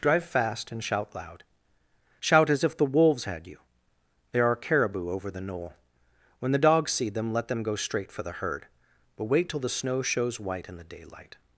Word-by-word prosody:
Drive 160 +4 +4
fast 115 -9 -2
and 115 -1 -8
shout 105 -1 -3
loud. - - -12 0.8
Shout 155 -1 +6
as 145 0 +2
if 165 - +1
the 150 - +4
wolves 145 -2 +4
had 85 -3 -8
you. - - -17 0.7
There 120 -1 +3
are 120 - +3
caribou 95 -6 0
over 95 +2 -5
the 95 -1 -9
knoll. 90 -4 -9 0.7
When 130 +2 -1
the 140 - +3
dogs 155 -1 +5
see - - 0
them 110 +2 -4
let 115 0 -2
them 115 -3 -3
go 105 -1 -2
straight - - -4
for - - -7
the - - -9
herd. - - -6 0.5
But 110 - -5
wait 175 +10 +2
till 150 - -4
the 125 -2 -3
snow 130 +1 -2
shows 120 -2 -1
white 95 -3 -7
in 90 - -13
the 85 - -16
daylight." - - -18
115 Hz, 205 wpm, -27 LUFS, 100-140 Hz, 0.8 s, Shout